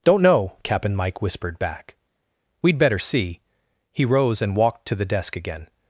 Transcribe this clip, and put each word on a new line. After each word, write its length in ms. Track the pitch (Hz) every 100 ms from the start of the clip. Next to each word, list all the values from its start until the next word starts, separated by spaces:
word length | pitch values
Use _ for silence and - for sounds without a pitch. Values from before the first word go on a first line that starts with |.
"Don't 200 | - 196
know," 340 | 185 147 95 _
Cap'n 320 | - 101 101
Mike 260 | 98 92 -
whispered 380 | 98 - 87 85
back. 340 | 87 78 - _ _ _ _ _ _ _
"We'd 160 | 175 147
better 200 | 143 98
see." 420 | - 139 90 85 _ _ _ _ _
He 100 | -
rose 380 | 127 135 131 107
and 120 | 104
walked 300 | 98 113 - -
to 80 | 98
the 100 | 98
desk 280 | 101 -
again. 340 | 90 87 80 82 _